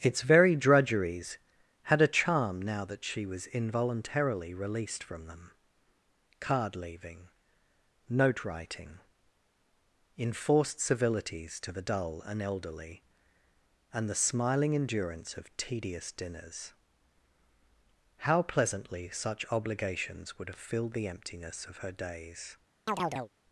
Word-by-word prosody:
Its 125 Hz, -1 st, +2 dB
very 170 Hz, +6 st, +10 dB
drudgeries 115 Hz, -, +4 dB, 0.5 s
had 155 Hz, 0 st, +5 dB
a 155 Hz, -, +10 dB
charm 140 Hz, -, +3 dB
now 100 Hz, +1 st, -4 dB
that 100 Hz, +1 st, -10 dB
she 105 Hz, -2 st, -4 dB
was 95 Hz, 0 st, -8 dB
involuntarily 120 Hz, -3 st, -1 dB
released 100 Hz, +4 st, -5 dB
from 80 Hz, -2 st, -13 dB
them: 85 Hz, +1 st, -17 dB, 0.9 s
card -, -, 0 dB
leaving, 85 Hz, 0 st, -12 dB, 0.8 s
note 130 Hz, 0 st, +3 dB
writing, 80 Hz, 0 st, -10 dB, 1.2 s
enforced 140 Hz, +5 st, +2 dB
civilities 110 Hz, -, -1 dB
to -, -, -8 dB
the 95 Hz, +1 st, -9 dB
dull 85 Hz, -4 st, -4 dB
and 105 Hz, +1 st, -7 dB
elderly, 85 Hz, -5 st, -7 dB, 0.9 s
and 110 Hz, -1 st, -3 dB
the 100 Hz, -, +1 dB
smiling 135 Hz, +5 st, +3 dB
endurance 105 Hz, -, -3 dB
of -, -, -16 dB
tedious 105 Hz, -9 st, -6 dB
dinners, 85 Hz, -2 st, -11 dB, 1.4 s
how 160 Hz, +4 st, +4 dB
pleasantly 95 Hz, -, -1 dB
such 110 Hz, +3 st, -4 dB
obligations 105 Hz, -5 st, -4 dB
would -, -, -9 dB
have -, -, -13 dB
filled 115 Hz, 0 st, -4 dB
the 110 Hz, -4 st, -3 dB
emptiness 85 Hz, -2 st, -10 dB
of -, -, -16 dB
her 95 Hz, -, -8 dB
days! 85 Hz, -2 st, -10 dB
105 Hz, 110 wpm, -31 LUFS, 90-125 Hz, 1.4 s, very